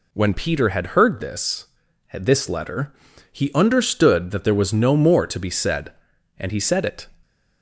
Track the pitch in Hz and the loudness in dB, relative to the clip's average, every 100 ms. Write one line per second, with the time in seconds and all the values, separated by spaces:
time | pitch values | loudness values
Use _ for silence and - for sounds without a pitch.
0 | _ 98 104 95 160 165 113 92 90 - | _ 0 0 0 -2 0 0 0 0 4
1 | 233 117 67 - - - - _ _ _ | 4 2 -8 -8 -8 -8 -14 _ _ _
2 | _ - 95 127 - 82 78 104 143 _ | _ -6 0 0 0 -6 -6 -8 -8 _
3 | _ - _ - 143 - 220 254 - - | _ -20 _ -6 -2 2 2 2 -2 2
4 | 147 87 90 101 - 104 95 107 123 147 | 4 4 -2 -4 0 0 0 2 2 4
5 | 151 165 85 90 92 - 101 73 73 _ | 4 4 0 -6 -6 -4 -2 -4 -8 _
6 | _ _ _ _ 92 101 - 185 - - | _ _ _ _ -6 -4 -2 -2 -2 -8
7 | - _ _ _ _ _ | -20 _ _ _ _ _